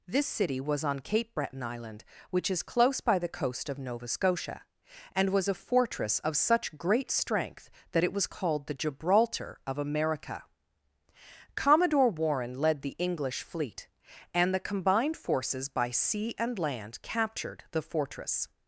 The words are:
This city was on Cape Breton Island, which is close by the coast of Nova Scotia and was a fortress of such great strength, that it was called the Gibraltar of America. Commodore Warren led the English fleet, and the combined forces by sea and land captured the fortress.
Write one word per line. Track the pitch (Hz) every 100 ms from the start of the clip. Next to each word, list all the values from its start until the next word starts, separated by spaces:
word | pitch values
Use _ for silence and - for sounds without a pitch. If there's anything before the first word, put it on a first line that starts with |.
| -
This | 240
city | 285 - 175 131
was | 143 143
on | 151 139
Cape | - 220 226
Breton | - 143 135
Island, | 123 120 117 107 - - -
which | 180 180
is | 185
close | - - 247 262
by | - 190
the | 170
coast | - 135 123 -
of | 135
Nova | 131 120 120
Scotia | - 185 180 - - _ _ _ - -
and | 185 190
was | 190 185
a |
fortress | 190 - 247 240 - 110 -
of | 156
such | 151 - 233 - 151
great | 170 233 -
strength, | - - 208 107 71 - - -
that | 165
it | 170
was | 196 -
called | - 180 151 139
the |
Gibraltar | 139 156 139 165 202 226 - 87 - -
of | 135
America. | 143 151 156 156 - 98 - _ _ _ _ _ _ _ - - -
Commodore | - 277 320 349 294 254
Warren | 160 160 139 123
led | 127 156 151
the | 139 -
English | 180 165 135 -
fleet, | - 165 135 - - _ _ - -
and | 175 180
the | 185
combined | - 202 180 202 294
forces | 320 - 139 - 131 135
by | - 123
sea | 123 - 208 220 -
and | 233 220
land | 156 123 104 -
captured | - 233 220 - 107 95 -
the | 160
fortress. | - 160 139 - - - - _